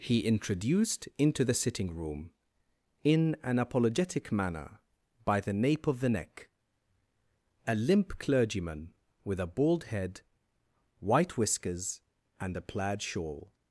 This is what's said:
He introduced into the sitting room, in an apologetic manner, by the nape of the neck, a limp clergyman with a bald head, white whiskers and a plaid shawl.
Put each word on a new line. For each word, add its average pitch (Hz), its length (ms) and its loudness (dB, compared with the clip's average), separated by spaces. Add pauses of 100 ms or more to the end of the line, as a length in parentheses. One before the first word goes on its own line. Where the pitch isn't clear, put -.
He 117 180 2
introduced 113 840 0 (120)
into 147 260 4
the 120 80 2
sitting 95 400 -2
room, 80 380 -8 (720)
in 160 400 4
an 123 160 0
apologetic 120 760 0
manner, 90 480 -4 (460)
by 101 160 2
the 104 120 -4
nape 135 360 2
of 131 100 -2
the 127 100 0
neck, - 400 -4 (1160)
a 113 80 0
limp 175 420 2
clergyman 87 760 0 (320)
with 95 160 -2
a 92 40 0
bald 151 460 0
head, 92 300 -4 (800)
white 127 360 2
whiskers 92 640 -2 (380)
and 90 180 -6
a 87 60 -6
plaid 101 400 -4
shawl. 76 500 -8 (200)